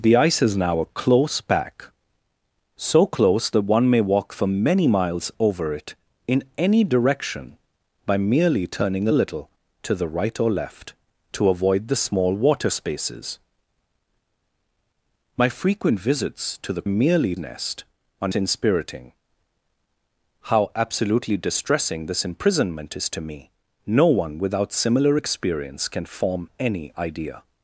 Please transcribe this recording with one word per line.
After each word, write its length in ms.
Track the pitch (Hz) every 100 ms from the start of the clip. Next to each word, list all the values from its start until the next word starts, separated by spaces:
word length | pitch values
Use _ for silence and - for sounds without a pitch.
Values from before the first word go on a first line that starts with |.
The 140 | 113
ice 260 | 117 160 -
is 160 | 117 101
now 220 | 87 82
a 80 | 80
close 540 | - - 123 151 -
pack, 440 | - 87 - - - _ _ _ _ _ _ _ _
so 300 | _ - 156
close 460 | 190 - 101 101 -
that 220 | 110 101
one 140 | 110 123
may 140 | 120
walk 320 | 101 101 -
for 140 | - 98
many 400 | 98 113 190 156
miles 440 | 101 90 87 - _
over 360 | 110 90 78
it 180 | 76 - - _ _ -
in 160 | 131 - -
any 260 | 185 220
direction, 760 | 196 123 123 139 - - 62 - _ _ _ _ -
by 100 | 101
merely 480 | 101 131 175 120
turning 420 | 87 - 98 95 107
a 40 |
little 400 | 139 101 78 71 _ _ _
to 100 | -
the 140 | 95 82
right 320 | 82 107 -
or 120 | 113
left 440 | 92 71 - - _ _ _ _
to 160 | - 98
avoid 380 | 90 95 95 113
the 80 |
small 380 | 139 - 98 92
water 380 | 101 135 143 101
spaces. 640 | - 87 73 - 58 - - _ _ _ _ _ _ _ _ _ _ _ _ _ _ _ _ _ _ _ -
My 120 | 123
frequent 500 | - 185 202 180 101
visits 580 | 104 143 87 - - -
to 100 | -
the 140 | 87 98
merely 480 | 98 139 175 110 90
nest 460 | 69 - - - - _ _ _
are 120 | 98
inspiriting: 800 | 98 95 - 113 90 78 65 62 _ _ _ _ _ _ _ _ _ _ _ _ _ -
how 220 | 113 101
absolutely 640 | - 113 - 104 117 - 98
distressing 680 | 90 - - 147 - 80 80
this 160 | 90
imprisonment 720 | 98 85 202 175 98 80 76 -
is 120 | -
to 100 | -
me, 320 | 78 73 - _ _ _ -
no 220 | 117 170
one 320 | 113 80 76
without 320 | 95 98 104
similar 440 | - 117 123 143
experience 760 | 147 - - 95 78 69 69 -
can 180 | - 85
form 420 | - 98 90 85 -
any 320 | 127 95 73 -
idea. 480 | 85 80 76 64 _ _